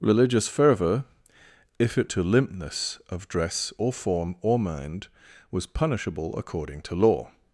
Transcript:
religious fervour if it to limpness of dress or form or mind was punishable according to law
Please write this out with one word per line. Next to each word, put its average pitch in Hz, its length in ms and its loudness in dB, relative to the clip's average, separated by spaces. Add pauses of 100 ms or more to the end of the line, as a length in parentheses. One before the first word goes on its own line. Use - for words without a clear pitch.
religious 110 460 4
fervour 117 580 2 (720)
if 117 180 2
it - 140 2
to 92 160 0
limpness 92 840 0
of 90 200 -8
dress - 480 -2
or 123 160 -2
form 87 480 -2
or 117 180 2
mind 80 500 -6 (440)
was 92 140 -4
punishable 95 720 -4
according 76 420 -8
to - 160 -10
law 92 340 2 (240)